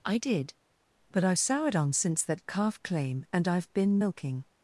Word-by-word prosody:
"I 205 +4 +1
did. 215 - -1 0.6
But 190 -3 +1
I've 185 -2 +4
soured 285 - +2
on 145 -3 +2
since 165 +3 +3
that 160 +2 -5
calf 210 +3 -1
claim 135 -7 -3
and 180 -1 +1
I've 180 -1 0
been 200 0 +3
milking." 145 -10 -2
180 Hz, 180 wpm, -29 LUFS, 155-200 Hz, 0.6 s, I've